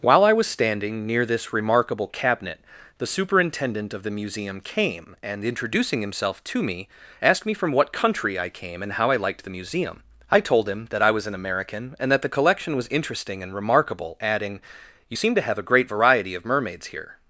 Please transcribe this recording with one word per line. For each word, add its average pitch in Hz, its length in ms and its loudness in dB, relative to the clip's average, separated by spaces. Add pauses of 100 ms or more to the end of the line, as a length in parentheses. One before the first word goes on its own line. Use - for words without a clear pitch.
While 143 220 8
I 214 100 6
was 220 140 2
standing 107 580 -2
near 117 220 0
this 113 260 -2
remarkable 110 540 2
cabinet 95 520 -2 (380)
the 127 80 -6
superintendent 147 880 0
of 101 80 -10
the 107 80 -6
Museum 104 500 -6
came, 135 640 -4
and, 101 240 -8
introducing 120 560 -2
himself 101 420 -4
to 247 200 -4
me, 95 240 -6 (340)
asked 180 240 2
me 214 80 -2
from 175 200 -2
what 139 200 2
country 104 460 -2
I 90 100 -4
came 87 340 -12
and 101 100 -8
how 113 180 0
I 131 60 2
liked 98 260 -4
the - 60 -10
Museum. 92 540 -6 (280)
I - 80 8
told 110 280 4
him 107 240 -6
that 104 100 -2
I 107 100 8
was 107 160 0
an 101 80 -6
American 95 640 -6
and 131 140 0
that 135 80 2
the 139 80 -4
collection 160 480 2
was 123 100 -2
interesting 101 560 -4
and 92 100 -10
remarkable, 101 680 0
adding: 104 400 -2 (480)
"You 117 80 -6
seem 220 180 2
to 202 80 4
have 113 160 0
a 98 100 -8
great 123 220 4
variety 104 460 4
of 87 100 -8
mermaids 113 440 -2
here." 78 280 -12 (140)